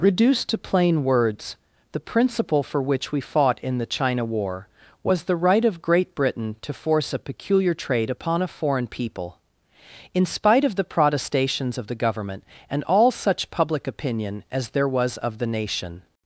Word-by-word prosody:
Reduced 225 +8 +4
to 225 - +1
plain 175 -7 +2
words, 120 -5 +1 0.3
the - - -4
principle 230 - +1
for 145 +1 -2
which 135 -1 -1
we 145 -1 -1
fought 135 -4 +2
in 130 -1 -3
the 120 - -2
China 125 -1 0
War 100 -4 -4 0.4
was 185 -3 +1
the 180 - +1
right 180 +6 +4
of 215 -8 +2
Great 175 +2 +1
Britain 115 -6 -1
to 145 - -6
force 155 +1 0
a - - -2
peculiar 185 +5 0
trade 120 -6 -1
upon 165 +7 -1
a 185 - 0
foreign 135 -7 -2
people 95 -7 -7 0.8
in 185 0 +4
spite 215 +8 +4
of 275 -8 +1
the 195 - +1
protestations 135 -5 +1
of 125 - -5
the 120 - -6
Government 110 -4 -3 0.2
and 145 +1 -3
all 215 +8 +6
such 200 -5 -1
public 160 -3 -1
opinion 110 -7 -5
as 130 -3 -3
there 140 +2 +1
was 125 -2 0
of 115 -2 -5
the 120 - -2
nation. 100 -6 -4
140 Hz, 175 wpm, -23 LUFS, 120-175 Hz, 0.8 s, all